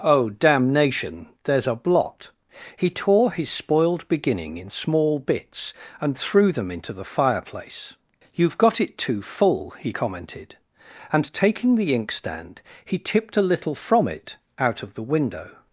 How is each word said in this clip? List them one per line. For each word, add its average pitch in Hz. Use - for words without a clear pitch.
"Oh, 139
damnation, 131
there's 139
a 120
blot!" -
He 180
tore 202
his 156
spoiled 165
beginning 92
in 90
small 156
bits, -
and 143
threw 202
them 95
into 87
the 95
fireplace. -
"You've 170
got -
it -
too 107
full," -
he 110
commented; 87
and -
taking 233
the 180
inkstand, 85
he 185
tipped 214
a 208
little 170
from 226
it -
out 120
of 98
the 113
window. 120